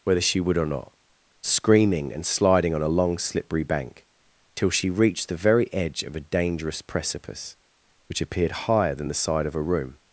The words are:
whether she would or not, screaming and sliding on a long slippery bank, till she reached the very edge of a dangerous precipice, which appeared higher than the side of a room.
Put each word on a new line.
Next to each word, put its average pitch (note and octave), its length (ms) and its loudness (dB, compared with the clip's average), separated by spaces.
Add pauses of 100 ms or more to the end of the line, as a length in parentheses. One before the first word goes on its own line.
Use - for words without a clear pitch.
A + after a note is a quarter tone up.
whether F#2 180 2
she - 180 0
would F2 180 2
or E2 80 0
not, D2 280 -6 (480)
screaming G2 720 4
and D#2+ 120 -8
sliding F2+ 500 4
on D2+ 60 0
a D#2 60 0
long F2 300 2
slippery - 460 -4
bank, C#2+ 420 -4 (500)
till G2 140 0
she - 200 0
reached F#2 400 0
the F2+ 60 -4
very G#2+ 380 2
edge E2 300 -4
of D2 120 -12
a D#2+ 60 -6
dangerous E2 600 -2
precipice, - 760 -8 (520)
which - 140 -6
appeared E2 300 0
higher G2+ 420 0
than C#2+ 160 -6
the D2 80 -4
side D#2 320 -2
of D2+ 80 -6
a D#2 60 -2
room. D2+ 380 -4 (140)